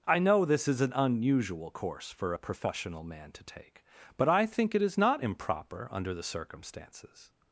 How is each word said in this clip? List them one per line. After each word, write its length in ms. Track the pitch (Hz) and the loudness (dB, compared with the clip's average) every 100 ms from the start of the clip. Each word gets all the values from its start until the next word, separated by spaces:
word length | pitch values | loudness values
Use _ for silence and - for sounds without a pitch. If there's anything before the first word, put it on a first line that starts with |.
I 140 | - 170 | 4 4
know 260 | 185 208 | 6 4
this 220 | 170 147 - | 4 2 2
is 140 | 127 | 2
an 120 | 131 | 2
unusual 760 | 131 135 120 123 135 98 82 80 | 2 2 2 2 2 2 -6 -8
course 400 | - 92 71 - | -6 -6 -6 -14
for 220 | - 92 | -6 -4
a 60 | 87 | -4
professional 680 | - 87 101 - 90 80 | -6 -4 -4 -4 -8 -10
man 280 | 82 80 76 | -12 -12 -16
to 100 | - | -18
take, 400 | - 76 - - _ - - - | -18 -18 -20 -20 _ -20 -20 0
but 140 | 135 | 2
I 160 | 185 220 | 4 2
think 280 | - 220 | 0 2
it 80 | 214 | 2
is 160 | 202 196 | 2 4
not 260 | 214 294 | 4 4
improper 680 | 113 95 - 78 - 87 123 | -2 -4 -2 -4 -4 -12 -8
under 220 | 101 92 | -4 -4
the 100 | 87 | -4
circumstances." 1080 | - 85 78 - 85 - 80 - - - - _ _ | -6 -8 -8 -14 -14 -16 -16 -20 -20 -20 -20 _ _